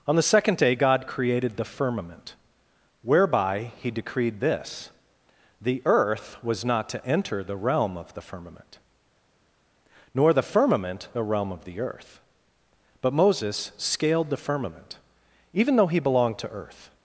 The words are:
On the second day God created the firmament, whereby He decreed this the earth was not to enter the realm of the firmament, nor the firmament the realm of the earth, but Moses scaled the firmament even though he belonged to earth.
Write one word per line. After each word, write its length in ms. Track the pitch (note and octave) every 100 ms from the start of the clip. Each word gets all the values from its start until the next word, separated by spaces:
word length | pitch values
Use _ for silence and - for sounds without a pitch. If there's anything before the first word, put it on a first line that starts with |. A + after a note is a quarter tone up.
| -
On 80 |
the 60 | E3
second 360 | - G#3+ G#3 F3+
day 180 | C3
God 320 | A#2+ C3+ C3 -
created 520 | - B2 B2 B2 G#2+
the 80 | A2
firmament, 680 | - C3 A2+ F2 E2+ - - _ _ _ _ _ _
whereby 680 | A2+ D#3 F#3+ B2+ F#2+ G2+ A#2 -
He 140 | B2
decreed 480 | A2+ - C3 A#2+ G#2+
this 520 | C#3 F#2+ - - - _ _ _ _ _ _ _
the 200 | A2 B2+ E3
earth 520 | A3+ G#2 G#2+ - -
was 220 | A#2 G#2+
not 240 | A#2+ A#2 G#2+
to 160 | - B2
enter 380 | E3 - G2+
the 140 | F#2+ G2
realm 400 | A2+ D3 G#2 F2+
of 160 | E2+
the 80 | -
firmament, 580 | - F2+ E2+ E2 - - _ _ _ _ _ _ _ _ _ _ _ _ _
nor 180 | B2+ D#3
the 80 | D#3+
firmament 680 | - G#3 C4+ C3 F#2 F#2+ -
the 100 | A#2+
realm 280 | G#2+ G#2 G2
of 140 | F2+
the 160 | F#2 F2+
earth, 400 | B2 - - - _ _ _ _ _ _ _ _
but 120 | B2+
Moses 580 | C#3+ G3 F3 G#2 G#2 - -
scaled 520 | - - D#3 E3 D#3
the 80 | D3+
firmament 600 | - C#3+ G#2+ D#2+ - - _ _ _ _ _
even 220 | F3 A#3+
though 120 | B3+ F#3
he 120 | E3+
belonged 380 | C#3 B2+ A#2+ G#2+
to 100 | -
earth. 420 | G2+ E2 - - _